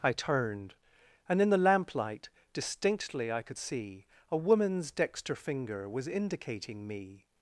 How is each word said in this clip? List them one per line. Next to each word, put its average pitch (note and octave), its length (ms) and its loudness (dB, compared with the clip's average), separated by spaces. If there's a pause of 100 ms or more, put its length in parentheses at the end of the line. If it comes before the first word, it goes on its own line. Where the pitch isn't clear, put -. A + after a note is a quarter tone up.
I C3 100 4
turned, A2 640 -2 (520)
and F#3 140 2
in G3+ 80 6
the G3+ 80 6
lamplight, F3+ 720 2 (240)
distinctly D3 800 -2
I A2+ 120 -2
could - 160 -12
see, G2+ 480 -8 (260)
A D#3+ 60 0
woman's F#3 540 4
dexter - 440 -2
finger, A#2 540 -4
was B2+ 180 -4
indicating A#2+ 800 -4
me! G2 420 -10 (140)